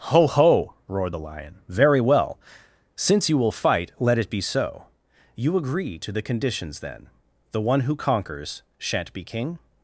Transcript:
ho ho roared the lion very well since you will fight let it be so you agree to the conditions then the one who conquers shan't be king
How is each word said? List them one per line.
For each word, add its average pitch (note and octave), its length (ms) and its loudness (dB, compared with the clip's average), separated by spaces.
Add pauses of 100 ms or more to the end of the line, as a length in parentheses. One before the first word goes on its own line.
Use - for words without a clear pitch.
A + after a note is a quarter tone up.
ho D#3+ 220 6
ho C#3+ 460 4 (140)
roared F#2 260 -2
the E2 80 -8
lion D2+ 480 -14
very C3+ 320 4
well A#2+ 400 2 (560)
since - 340 2
you D#3 80 2
will A2+ 140 2
fight G2 480 0
let A#2+ 180 4
it A2 120 -2
be G2+ 120 -2
so F2 440 -4 (500)
you D#3 220 -2
agree C3+ 420 -4
to - 120 -8
the G#2+ 100 -4
conditions A2+ 580 -4
then A#1 300 -14 (420)
the A2 100 -2
one C3 200 2
who C#3+ 140 -2
conquers E2 680 -4 (140)
shan't - 360 -6
be F#2 100 -10
king C#3+ 360 -8 (240)